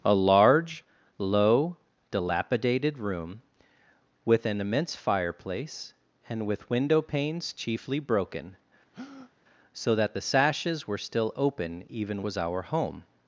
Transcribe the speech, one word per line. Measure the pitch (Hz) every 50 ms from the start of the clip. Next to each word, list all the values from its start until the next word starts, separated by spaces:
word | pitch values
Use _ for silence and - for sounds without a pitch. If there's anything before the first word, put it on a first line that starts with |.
| _
A | 104 104
large, | 98 95 95 95 98 104 117 139 160 170 165 165 - _ _ _ _ _ _ _ -
low, | 101 95 101 104 104 107 117 131 151 180 175 _ _ _ _ _ _ _
dilapidated | - 98 90 90 87 87 - _ 127 113 123 123 120 135 135 151 147
room, | 135 107 101 95 85 82 85 98 113 _ _ _ _ _ _ _ _ _ _ _ _ _ _ _ _ _
with | 117 117 113 -
an | 113 104 104
immense | 101 101 107 135 175 - -
fireplace, | - - 120 101 95 87 87 82 - - 98 90 101 143 156 - - - - _ _ _ _ _ _ _
and | - 117 113 107
with | 104 104 - - _
window | 123 123 135 143 156 156 156
panes | - - 143 143 151 160 170 - - -
chiefly | - - 120 113 110 - - 135 151
broken, | 143 127 117 101 92 - - 80 69 92 98 _ _ _ _ _ _ _ _ - 262 285 269 269 262 _ _ _ _ _ _ _ _ _
so | _ - - 123 113
that | 107 107 104
the | - 101
sashes | - - - 135 139 151 151 - - 180 165 151 -
were | - 101 98
still | - - - 117 113 110 -
open | - 139 143 - - 87 82 85 85 - -
even | 123 113 104 98 104 101 98
was | 104 95
our | 98 85 85 90 92
home. | 90 - 151 165 139 82 80 80 - _ _ _ _